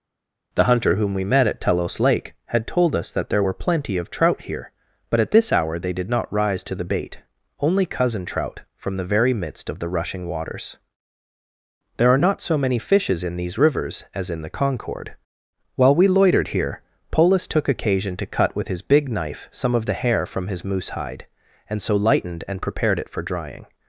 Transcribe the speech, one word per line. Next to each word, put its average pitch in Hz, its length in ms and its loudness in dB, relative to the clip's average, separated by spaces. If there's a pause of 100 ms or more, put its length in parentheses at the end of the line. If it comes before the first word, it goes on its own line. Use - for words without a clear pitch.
(540)
The 92 100 4
hunter 110 320 2
whom 101 180 0
we 95 100 -2
met 120 220 2
at - 140 -2
Telos 87 380 0
Lake 120 360 0 (120)
had 120 200 -2
told 170 280 2
us 85 160 -4
that - 200 -4
there 101 120 2
were 95 140 0
plenty 147 440 -2
of 85 120 -6
trout - 320 0
here, - 300 -10 (380)
but 113 100 2
at 110 100 0
this 220 220 6
hour 82 260 0
they 92 140 -4
did 92 180 -4
not 120 220 -2
rise 104 320 0
to 95 120 -6
the 92 80 -4
bait, 92 360 -4 (400)
only 180 260 2
cousin 113 400 -2
trout, - 360 -6 (140)
from 98 200 -4
the 92 80 -2
very 110 300 2
midst 90 360 -6
of 82 80 -6
the 85 100 -4
rushing 87 380 -4
waters. 82 520 -6 (1200)
There 123 120 4
are 131 80 4
not 180 240 0
so 156 160 0
many 131 220 0
fishes 98 420 2
in 87 140 -4
these 87 220 -4
rivers 107 560 0
as 95 160 -4
in 82 120 -4
the 78 80 -10
Concord. - 640 -4 (640)
While 131 180 6
we 180 140 6
loitered 180 400 4
here, 73 340 -2 (300)
Polis 180 340 4
took - 220 0
occasion 101 480 0
to 92 100 -6
cut - 300 0
with 101 120 -2
his 90 140 -4
big 143 260 2
knife 90 440 -6
some 120 240 0
of 113 100 0
the 107 80 -2
hair 98 320 0
from 92 220 -4
his 92 160 -4
moose 95 260 -2
hide, 67 360 -8 (420)
and 107 140 -2
so 107 140 2
lightened 101 520 0
and 98 140 -6
prepared 101 360 0
it - 120 -8
for 90 120 -6
drying. 78 440 -8 (240)